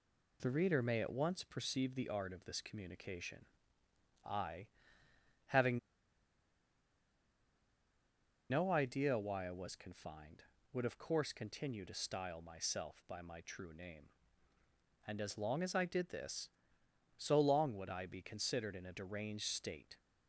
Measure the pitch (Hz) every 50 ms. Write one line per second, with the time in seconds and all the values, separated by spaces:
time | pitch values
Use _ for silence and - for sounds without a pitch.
0 | _ _ _ _ _ _ _ _ - 127 127 151 180 190 170 135 117 120 117 110
1 | 101 - 101 127 147 170 185 - - _ - 127 - - - 135 131 131 131 131
2 | 123 - 107 101 95 92 92 90 - - 87 - - - - 107 95 85 90 -
3 | - 101 95 87 - - - - - - _ _ _ _ _ _ _ _ _ _
4 | _ _ _ _ - - 101 104 92 82 82 87 101 - _ - - - - -
5 | - - - - _ _ _ _ _ - - 135 123 127 123 120 _ _ _ _
6 | _ _ _ _ _ _ _ _ _ _ _ _ _ _ _ _ _ _ _ _
7 | _ _ _ _ _ _ _ _ _ _ _ _ _ _ _ _ _ _ _ _
8 | _ _ _ _ _ _ _ _ _ _ 127 151 180 190 180 151 139 123 - 135
9 | 139 143 131 110 101 101 98 95 92 90 90 90 92 85 - - - 92 85 -
10 | - 82 78 78 76 78 80 - - - _ _ _ _ - 127 120 117 - _
11 | - - 165 156 139 - - - 117 107 - - 151 139 120 104 90 - - -
12 | - - - 95 92 90 82 82 82 85 82 82 - - - 104 82 76 - -
13 | _ - 92 87 87 85 85 85 - - - - 95 82 80 80 90 90 80 76
14 | 73 - _ _ _ _ _ _ - _ _ _ _ _ _ _ _ _ _ _
15 | _ - 107 101 104 101 - - 104 107 127 160 185 180 180 190 180 175 - 180
16 | 180 - - - 67 - - - - - _ _ _ _ _ _ _ _ _ _
17 | _ _ _ - - - 147 147 147 143 139 147 156 139 107 98 95 92 92 90
18 | 95 92 95 95 - - 110 104 - - - 127 107 104 92 92 87 92 87 104
19 | 98 92 104 104 107 107 107 104 - - - - - - 85 71 - _ - _
20 | _ _ _ _ _